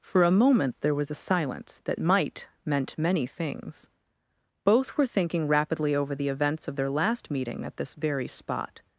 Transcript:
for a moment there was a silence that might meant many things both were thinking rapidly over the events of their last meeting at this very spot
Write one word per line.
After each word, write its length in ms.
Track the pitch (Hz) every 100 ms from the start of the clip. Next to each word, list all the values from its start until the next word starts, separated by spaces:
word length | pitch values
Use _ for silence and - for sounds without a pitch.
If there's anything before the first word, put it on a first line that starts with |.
for 220 | - 185
a 80 | 175
moment 440 | 190 262 240 139 -
there 140 | 156
was 140 | 143 147
a 60 |
silence 680 | 151 - 185 139 82 - -
that 140 | - -
might 480 | 160 190 151 - - _
meant 300 | - 143 131 -
many 280 | 160 185 123
things 640 | - 160 - - - - _ _ _ _ _ _ _
both 340 | - 233 262 -
were 80 | 269
thinking 420 | 208 170 170 147
rapidly 460 | 147 151 156 151
over 220 | 143 143 143
the 120 | 139
events 400 | 135 147 156 -
of 80 | 139
their 140 | 139
last 400 | 143 185 240 -
meeting 340 | 139 127 -
at 140 | 147 -
this 160 | 139
very 340 | - 151 139 123
spot 540 | - - 123 - - _